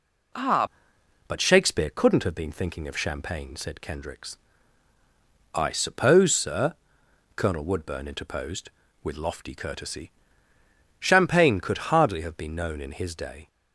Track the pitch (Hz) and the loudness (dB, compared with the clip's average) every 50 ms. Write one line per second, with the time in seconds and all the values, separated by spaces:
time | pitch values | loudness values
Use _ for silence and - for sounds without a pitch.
0 | _ _ _ _ _ _ _ 254 254 269 202 135 107 - _ _ _ _ _ _ | _ _ _ _ _ _ _ -6 0 2 2 2 2 0 _ _ _ _ _ _
1 | _ _ _ _ _ _ 82 76 - - 185 196 185 - - - 78 73 _ - | _ _ _ _ _ _ -4 -2 4 6 6 6 6 4 -2 0 -2 -2 _ 4
2 | - 247 202 131 - 98 80 85 80 76 73 - 98 87 - 85 78 71 67 - | 4 6 6 6 2 0 -4 -2 -6 -8 -4 -4 -4 -4 -4 -6 -10 -8 -6 -4
3 | - 87 73 71 - - 87 78 69 67 69 - - - 76 - - - 82 71 | -4 -4 -4 -4 -6 -6 -8 -8 -8 -10 -10 -10 -10 -10 -10 -10 -10 -10 -10 -10
4 | 67 71 64 _ - - - _ _ _ _ _ _ _ _ _ _ _ _ _ | -10 -12 -14 _ -16 -16 -16 _ _ _ _ _ _ _ _ _ _ _ _ _
5 | _ _ _ _ _ _ _ _ _ _ - 82 78 67 - - - - - - | _ _ _ _ _ _ _ _ _ _ -2 -2 -2 -2 -2 -4 -6 -6 -4 2
6 | - 123 160 185 196 175 - - - - 73 92 123 160 - _ _ _ _ _ | 4 8 8 8 8 6 2 0 -2 -2 -2 0 -2 -2 -2 _ _ _ _ _
7 | _ _ _ _ _ _ _ - - 104 87 78 78 82 98 87 76 - 71 67 | _ _ _ _ _ _ _ 0 0 0 0 0 -2 -2 -2 -2 -2 -6 -8 -8
8 | 67 73 71 - - - - 71 65 71 92 - - - _ _ _ _ _ _ | -8 -8 -10 -10 -10 -8 -6 -6 -6 -6 -8 -10 -12 -14 _ _ _ _ _ _
9 | - 80 69 76 82 80 - - - 69 65 - - 80 67 - 73 - - 73 | -8 -8 -6 -4 -4 -4 -6 -6 -12 -14 -12 -8 -8 -8 -8 -8 -8 -10 -10 -10
10 | 69 - _ _ _ _ _ _ _ _ _ _ _ _ _ _ _ _ _ _ | -12 -14 _ _ _ _ _ _ _ _ _ _ _ _ _ _ _ _ _ _
11 | - - 190 185 180 147 - 175 170 143 104 90 - - 101 - - - 156 165 | 2 6 6 6 6 6 4 6 6 6 4 2 -2 -4 -4 -4 -2 2 4 4
12 | 156 113 - 80 80 85 78 - 85 78 80 82 85 82 78 73 69 69 - - | 4 4 2 -4 -6 -8 -8 -8 -8 -8 -4 -4 -4 -4 -4 -6 -8 -10 -6 -6
13 | 92 87 82 - 78 65 65 - - _ _ _ _ _ | -6 -6 -6 -8 -10 -12 -12 -16 -20 _ _ _ _ _